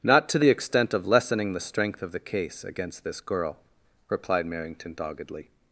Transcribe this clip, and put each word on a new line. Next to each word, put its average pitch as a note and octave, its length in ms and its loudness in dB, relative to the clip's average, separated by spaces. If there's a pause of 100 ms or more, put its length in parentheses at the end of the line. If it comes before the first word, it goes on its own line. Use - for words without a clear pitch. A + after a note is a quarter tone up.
"Not C#3 260 6
to E3 100 0
the D3 100 8
extent A#2+ 440 2
of F#2+ 140 -2
lessening G#2+ 460 2
the F2 80 -4
strength G#2 420 -4
of F2 100 -8
the F2 80 -6
case - 440 -6
against E2 400 -8
this E2 160 -8
girl," E2+ 400 -4 (500)
replied F#2 380 0
Merrington E2 480 -8
doggedly. D#2 560 -10 (220)